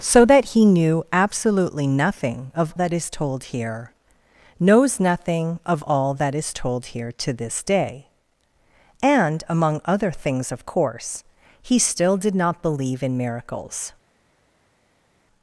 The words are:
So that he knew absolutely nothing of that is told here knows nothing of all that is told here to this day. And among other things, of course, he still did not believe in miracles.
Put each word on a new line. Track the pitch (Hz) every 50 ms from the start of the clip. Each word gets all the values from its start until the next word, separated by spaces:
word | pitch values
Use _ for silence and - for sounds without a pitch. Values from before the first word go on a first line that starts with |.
| -
So | - - 247 240
that | 226 277 277 -
he | - - 226 214
knew | 208 190 170 165 160 165 165 - _ -
absolutely | 180 190 208 - - - 226 208 190 180 - - 147 143
nothing | 139 135 139 147 190 196 - - 127 117 120 131 131 -
of | 165 170 156 -
that | 180 180 170 175
is | 170 - -
told | - - 156 139 131 131 -
here | - - 123 113 113 113 113 117 - _ _ _ _ _ _ _ _ _ _ _ - _ _
knows | 170 196 208 233 277 262 - -
nothing | 185 180 175 170 - - 170 165 160 165 170 170 _
of | - 175 147 -
all | - 151 139 135 139 139
that | 139 151 139 135
is | 151 156 - -
told | - - 131 123 123 123
here | - - 120 117 120 - -
to | - 151 127
this | 117 117 113 - -
day. | - - 196 190 147 110 - 135 - _ _ _ _ _ _ _ _ _ _ _ _ _ _ _ _ _ _ _
And | - 269 294 262 180 151 156 160 - -
among | 170 165 165 156 151 147 -
other | - 180 202 226 185
things, | 143 - - 151 131 131 127 -
of | 131 - -
course, | - - 185 156 123 117 120 - - - - _ _ _ _ _ _ _ _
he | _ - 254 233
still | - - - - 170 180 196
did | 190 185 214 190
not | 190 175 175 170 -
believe | - 165 151 135 135 131 131 127
in | 143 131 127 123
miracles. | 123 120 117 120 - - 123 104 82 - - - - - - _ _ _ _ _ _ _ _ _ _ _ _ _ _ _ _ _ _ _ _ _ _ _ _ _ _ _ _ _